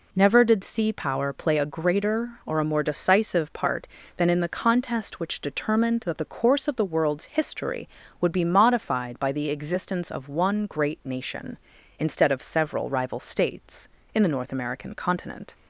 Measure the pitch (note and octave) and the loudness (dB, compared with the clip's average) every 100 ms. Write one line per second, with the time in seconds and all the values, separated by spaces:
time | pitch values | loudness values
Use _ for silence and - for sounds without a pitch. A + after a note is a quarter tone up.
0 | _ - G3 A#3+ A3+ G#3+ - - A3 - | _ 2 6 6 6 4 2 0 0 0
1 | D3 C3+ C#3 - - D3+ D3 E3 F3 F#3+ | -2 0 -2 0 2 2 0 0 0 2
2 | G#3 A3 A#3+ A#3 - D#3 D#3 D3+ D3+ D3 | 0 -2 -4 -10 -2 0 2 0 0 -2
3 | - G3 G#3+ F3 D#3 - - B2 - - | 4 4 4 -2 -2 -4 -4 -4 -8 -20
4 | - - F3 F3 E3+ - A#3 A#3+ A#3+ A#3 | -20 0 2 4 0 0 2 2 0 -4
5 | - - E3 - F#3 - - A3 A#3 A#3 | -4 -8 -6 -4 -6 -4 0 2 2 0
6 | - D#3+ D#3 - A#3 C#4+ - B3+ G3 D#3+ | -2 -4 -6 0 2 4 0 -2 0 2
7 | D#3 D3+ - - - - C#3 - - - | 0 0 -2 -4 -2 -6 -6 -6 -10 -18
8 | - - F3 F3+ E3+ F#3 A#3 B3 - B2+ | -20 -2 0 2 2 4 4 2 0 -4
9 | B2 B2 C3+ C#3+ D3 D3 D3+ F3+ - F#3 | -4 -4 -2 -2 -4 -4 -4 -4 -2 -4
10 | F3 C#3+ C3+ C#3+ F#3+ G#3 G#3 - D3 - | -4 -8 -6 -2 0 0 -4 -2 -2 -2
11 | C3+ C3 - - - - _ - - - | -6 -6 -6 -10 -10 -14 _ -20 -20 -4
12 | D#3+ - D3+ C3+ - D#3+ D#3 A2+ A#2+ C3 | -4 2 2 2 -2 -2 0 -2 -2 -2
13 | B2+ A#2+ - - D#3 B2+ - - - _ | -2 -6 -6 -2 -2 -2 -16 -18 -18 _
14 | _ A3 F#3+ C3+ B2 C3 B2 B2 B2+ - | _ 0 2 0 -4 -4 -4 -6 -10 -6
15 | - F3+ - - - - | -2 -2 -4 -12 -14 -18